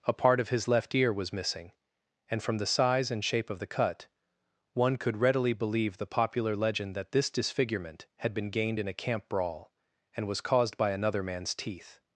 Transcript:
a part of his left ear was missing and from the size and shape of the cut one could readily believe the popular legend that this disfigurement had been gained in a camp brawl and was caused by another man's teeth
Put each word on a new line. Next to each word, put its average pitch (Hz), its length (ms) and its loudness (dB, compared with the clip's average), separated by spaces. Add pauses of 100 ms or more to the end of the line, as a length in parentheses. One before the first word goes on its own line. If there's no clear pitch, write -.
a - 80 2
part 127 260 4
of 117 100 -2
his 117 180 2
left 120 280 2
ear 127 180 4
was 95 180 -4
missing 87 420 -6 (560)
and 110 120 0
from 113 160 0
the 104 80 -2
size 127 460 2
and 110 120 -2
shape - 260 -2
of 95 100 -6
the 98 100 -8
cut - 400 -2 (680)
one 127 240 2
could 113 200 -2
readily 123 360 2
believe 107 440 0
the 101 80 -4
popular 113 500 0
legend 104 400 -2
that 98 160 -6
this 139 180 2
disfigurement 101 800 -2 (100)
had 110 160 -2
been 104 160 -2
gained 110 300 0
in 104 100 -2
a 95 60 -6
camp 113 360 -4
brawl 87 420 -2 (440)
and 107 120 -4
was 101 140 -2
caused 120 360 2
by 104 140 2
another 101 320 0
man's 90 320 -6
teeth - 440 -10 (160)